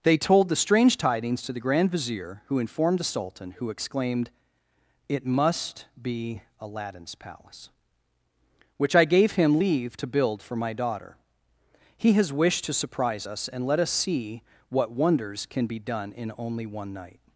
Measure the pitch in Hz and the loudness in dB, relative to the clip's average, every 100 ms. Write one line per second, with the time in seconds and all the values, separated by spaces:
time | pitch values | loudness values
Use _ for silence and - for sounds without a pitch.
0 | 165 160 - 196 185 160 - 208 247 - | 4 4 6 6 6 0 2 6 6 4
1 | 143 117 120 120 - 120 123 147 185 175 | 0 0 -2 -4 -4 -4 0 2 2 0
2 | 120 110 87 101 _ 135 113 - 160 180 | -4 -6 -8 -12 _ -2 -2 0 0 0
3 | 170 123 92 - 90 90 120 107 - 139 | -2 -6 -8 -10 -16 -8 -8 -6 -6 -4
4 | 123 123 117 _ _ _ _ _ _ _ | -2 -2 -4 _ _ _ _ _ _ _
5 | - 139 127 131 156 170 - - - - | -6 -6 -2 2 2 0 -8 -12 -20 -10
6 | 120 117 117 110 _ _ 107 107 101 92 | -8 -6 -6 -10 _ _ -12 -8 -10 -12
7 | 85 - 87 - - - - _ _ _ | -16 -16 -16 -18 -20 -20 -20 _ _ _
8 | _ _ _ _ _ _ _ _ 139 175 | _ _ _ _ _ _ _ _ 4 6
9 | 160 175 208 - 156 151 196 147 120 - | 6 4 4 4 4 4 2 0 -2 -8
10 | 135 139 127 107 - 117 113 110 120 104 | -4 0 0 -2 -6 -4 -4 -4 -4 -4
11 | 90 - _ _ _ _ _ _ _ _ | -10 -20 _ _ _ _ _ _ _ _
12 | 233 208 175 139 170 - - 143 143 - | 4 6 4 2 2 2 -4 -4 -4 -2
13 | 120 107 101 104 - 127 127 151 170 - | -2 -2 -8 -8 -8 -6 0 0 0 0
14 | - 156 104 117 _ _ _ 127 117 120 | 0 -2 -4 -10 _ _ _ -2 0 0
15 | 165 151 104 104 - 135 117 113 107 113 | 2 2 0 -10 -8 -4 -4 -4 -6 -6
16 | 101 117 113 107 117 117 110 104 98 98 | -6 -10 -10 -8 -8 -6 -8 -10 -10 -10
17 | 90 - _ | -14 -20 _